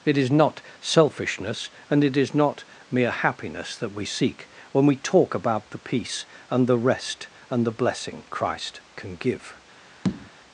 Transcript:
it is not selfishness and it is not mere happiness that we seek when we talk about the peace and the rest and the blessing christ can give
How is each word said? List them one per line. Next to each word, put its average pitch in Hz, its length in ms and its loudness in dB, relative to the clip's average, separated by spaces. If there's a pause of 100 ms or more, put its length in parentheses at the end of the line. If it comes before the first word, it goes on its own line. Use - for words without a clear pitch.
it 143 140 2
is 127 140 2
not 147 320 4 (160)
selfishness - 880 0 (180)
and 147 160 4
it 139 140 2
is 135 160 2
not 147 320 0 (240)
mere 123 220 2
happiness 87 680 -4
that 107 160 -8
we 101 120 -6
seek - 440 -4 (220)
when 139 160 4
we 143 80 4
talk - 400 2
about 110 340 -2
the - 80 -14
peace - 480 -6 (240)
and 127 160 4
the 120 140 4
rest - 500 -2 (220)
and 120 160 0
the 113 100 -4
blessing - 540 -4
christ - 500 -6 (140)
can 95 200 -12
give - 460 -6 (920)